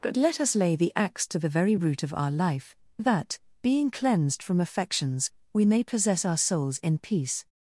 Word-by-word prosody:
But 245 +1 -3
let 320 +3 +2
us 255 -5 +3
lay 180 -5 +3
the 170 +2 +1
axe 210 -3 0
to 180 - -3
the 165 0 -1
very 175 +8 +3
root 160 -7 0
of 155 -1 -4
our 145 0 -2
life, 150 -4 -2 0.2
that, 240 +3 0 0.2
being 275 +2 +2
cleansed 195 - 0
from 185 -2 0
affections, 150 -7 -1 0.2
we 210 -1 +3
may 215 +3 +5
possess 205 -7 +1
our 170 -3 0
souls 145 -5 +1
in 160 0 -1
peace. 150 - -3
180 Hz, 195 wpm, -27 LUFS, 155-220 Hz, 0.2 s, may